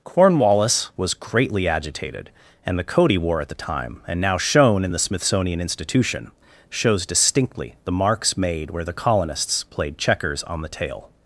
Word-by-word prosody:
Cornwallis 125 - +4
was 90 -1 -1
greatly 95 -3 -1
agitated, 80 -3 -5 0.3
and 90 - -2
the 90 - -3
coat 175 - +3
he - - +3
wore 85 -1 -1
at - - -10
the - - -11
time, - - -8
and 85 +1 -4
now 95 -1 +1
shown 115 -10 +5
in 90 -2 -3
the 85 - -5
Smithsonian 90 -1 0
Institution, 70 -7 -2 0.4
shows 100 -6 0
distinctly 125 +9 +2
the 95 - -5
marks 100 +4 +1
made 85 -5 -3
where 85 0 -7
the 85 - -7
Colonists 90 - 0
played 75 +1 -7
checkers 70 -1 -1
on 85 -1 -8
the 80 - -9
tail. - - -8
90 Hz, 170 wpm, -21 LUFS, 85-105 Hz, 0.4 s, shown